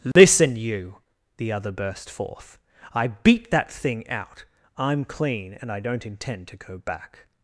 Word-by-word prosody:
"Listen, 160 Hz, -1 st, +9 dB
you!" 105 Hz, -5 st, -7 dB, 0.4 s
the 115 Hz, -1 st, -5 dB
other 105 Hz, -1 st, -5 dB
burst 95 Hz, -1 st, -8 dB
forth. -, -, -11 dB, 0.3 s
"I 115 Hz, 0 st, 0 dB
beat 225 Hz, -, +4 dB
that 160 Hz, -3 st, +1 dB
thing 120 Hz, -6 st, -5 dB
out. -, -, -8 dB, 0.3 s
I'm 140 Hz, +1 st, -1 dB
clean 110 Hz, -11 st, -5 dB
and 125 Hz, -4 st, -11 dB
I 100 Hz, -1 st, -7 dB
don't 120 Hz, 0 st, -5 dB
intend 100 Hz, -3 st, -10 dB
to -, -, -16 dB
go 95 Hz, 0 st, -15 dB
back. -, -, -11 dB
115 Hz, 160 wpm, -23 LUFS, 100-140 Hz, 0.4 s, Listen